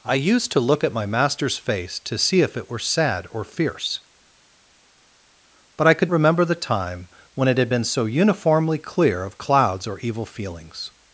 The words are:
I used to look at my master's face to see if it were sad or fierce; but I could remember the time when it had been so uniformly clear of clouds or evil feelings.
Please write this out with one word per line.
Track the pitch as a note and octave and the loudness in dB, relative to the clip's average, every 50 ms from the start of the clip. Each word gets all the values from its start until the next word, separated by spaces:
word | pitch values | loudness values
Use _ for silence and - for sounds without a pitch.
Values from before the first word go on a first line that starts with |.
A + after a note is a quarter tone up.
| _ | _
I | A#2+ B2+ | 0 -2
used | C#3 C#3 F3+ A#3 B3 - - - | 0 2 2 2 2 0 0 0
to | C#3+ | 0
look | A#2+ B2 D3 C#3+ - | 2 2 2 2 2
at | C#3+ - | -2 -2
my | A2+ G#2 | -4 -4
master's | G2+ G#2+ A#2+ C#3 C#3 - - D3 C3+ - - | -2 0 2 2 0 0 -2 -4 -4 -4 -4
face | - - A2 F#2 F2+ F2+ - - | -4 -4 -4 -4 -4 -8 -12 -12
to | _ - A#2+ | _ -8 -4
see | G#2 - - F#3+ F#3 | -2 -2 2 2 2
if | D#3 A#2 - | 2 2 -2
it | A#2+ A2 - | -10 -10 -8
were | A#2+ A#2 | -10 -8
sad | - - - E3 D#3+ C3+ G2 F2+ F2 - | -6 -4 -2 0 0 0 -2 -4 -8 -8
or | - A2 G#2 | -8 -8 -8
fierce; | - - - E3 B2 - - - - - - _ _ _ _ _ _ _ _ _ _ _ _ _ _ _ _ _ _ _ _ _ _ _ _ _ _ _ _ _ _ _ _ _ _ _ | -8 -4 -4 -4 -4 -4 -6 -8 -8 -8 -10 _ _ _ _ _ _ _ _ _ _ _ _ _ _ _ _ _ _ _ _ _ _ _ _ _ _ _ _ _ _ _ _ _ _ _
but | - D3+ | 2 4
I | D#3+ D#3+ | 4 4
could | D#3+ F#3 E3 | 4 2 0
remember | F3+ D#3+ D3+ D#3 E3 E3+ F3 | 2 4 4 4 4 4 2
the | E3 E3+ - - | 0 0 -4 -2
time | - A#2+ G2+ F#2 F2+ F2+ F2+ F2+ - _ - - _ _ | -2 -2 -2 -2 -6 -8 -10 -14 -18 _ -20 -20 _ _
when | C3+ C3 C3 | 0 2 2
it | B2+ | 4
had | B2+ B2+ A#2 | 2 2 2
been | B2 A#2+ A2+ | 0 0 0
so | - - C3+ A2+ | -2 -2 -2 -2
uniformly | A2 A2+ D3 F#3+ A3 - - - D#3+ D#3 D#3+ D#3+ D#3+ D#3+ D3 | 0 0 2 2 2 2 2 2 2 4 4 2 0 -2 -4
clear | - - - - E3+ B2+ F#2 F2+ | -6 -6 0 2 2 4 2 0
of | F#2 G2+ - - | -6 -8 -10 -10
clouds | - - C#3 C#3 C3 G2+ F#2 F#2+ - | 0 2 4 4 4 2 0 -4 -8
or | A2+ G2 F2 | -10 -10 -6
evil | - A#2+ A2 A2+ A2 | -6 -6 -6 -6 -8
feelings. | - - - G2+ F#2+ E2+ E2 D#2 D#2+ - - - - _ _ _ _ | -10 -10 -10 -10 -8 -10 -12 -16 -18 -16 -16 -16 -18 _ _ _ _